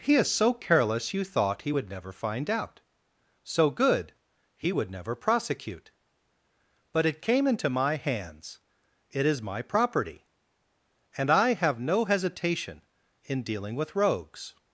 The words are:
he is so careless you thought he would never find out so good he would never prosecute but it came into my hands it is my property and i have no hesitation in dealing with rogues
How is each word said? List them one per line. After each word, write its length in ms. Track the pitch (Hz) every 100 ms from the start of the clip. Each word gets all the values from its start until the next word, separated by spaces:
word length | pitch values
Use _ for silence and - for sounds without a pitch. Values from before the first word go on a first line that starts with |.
he 140 | -
is 160 | 294 185
so 240 | - 220
careless 580 | 240 - 165 110 113 -
you 100 | 190
thought 380 | 185 - 98 101
he 100 | 143
would 200 | 147 101
never 240 | 95 90
find 360 | - 110 110 147
out 300 | 220 113 _ _ _ _ _ _ _
so 260 | - - 156
good 440 | 143 262 123 85 _ _ _ _
he 160 | _ 165
would 220 | 180 101
never 240 | 92 87 123
prosecute 760 | - 233 - 135 - 85 - _ _ _ _ _ _ _ _ _ _
but 160 | 160 160
it 220 | 151 -
came 200 | 262 277
into 220 | 226 143
my 260 | 127 139
hands 640 | 151 151 117 87 78 - - _ _ _ _ _
it 160 | 135
is 160 | 143 139
my 200 | 107 101
property 680 | - 208 240 165 92 73 _ _ _ _ _ _ _ _ _ -
and 140 | 135
i 220 | 165 240
have 260 | 226 165 117
no 240 | 127 202
hesitation 760 | 202 202 180 - 175 170 - 76 _ _ _ _
in 200 | - 135
dealing 340 | 110 107 104 120
with 180 | 156
rogues 600 | 196 202 101 78 - - _ _